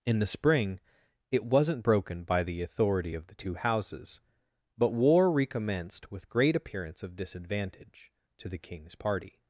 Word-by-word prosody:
In 115 -3 +2
the 105 - +2
spring, 105 -4 +2 0.5
it 130 - 0
wasn't 135 0 +3
broken 95 -6 +2
by 90 +1 +2
the 85 0 -6
authority 90 -3 0
of 80 0 -9
the 90 - -24
two 95 -3 -7
houses; 110 +2 -3 0.6
but 120 - +3
war 155 +10 +6
recommenced 110 - -3
with 95 -1 -13
great 135 +7 +4
appearance 90 - -6
of 90 -2 -11
disadvantage 95 +1 -8 0.3
to - - -11
the - - -8
king's 85 0 -15
party. 100 -3 -5
100 Hz, 160 wpm, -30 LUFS, 90-120 Hz, 0.6 s, war